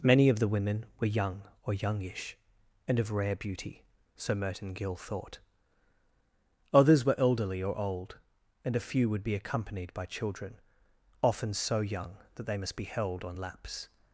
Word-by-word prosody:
Many 130 +2 +9
of 120 -5 +4
the 110 - +4
women 105 +2 0
were 115 - +1
young 100 -3 0 0.2
or 105 - -2
youngish, 100 -2 -4 0.5
and 130 - +3
of 115 -2 +1
rare 100 -1 0
beauty, 95 -3 -8 0.3
so - - -1
Merton 100 -1 -4
Gill 95 -1 -4
thought. - - -8 1.4
Others 140 -1 +10
were 135 - +4
elderly 115 -8 +3
or 95 +1 -2
old, 95 -3 -4 0.5
and 125 - -1
a - - +4
few 125 -1 +1
would 105 -2 -2
be 110 -1 0
accompanied 100 -2 -5
by 95 - -6
children, 105 0 -6 0.7
often 105 - +2
so 110 +2 +1
young 100 -3 -5 0.2
that 120 - -10
they 105 -2 -1
must 95 -1 -5
be 110 - -6
held 95 -4 -3
on 90 0 -8
laps. 90 -1 -8
105 Hz, 165 wpm, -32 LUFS, 95-115 Hz, 1.4 s, Others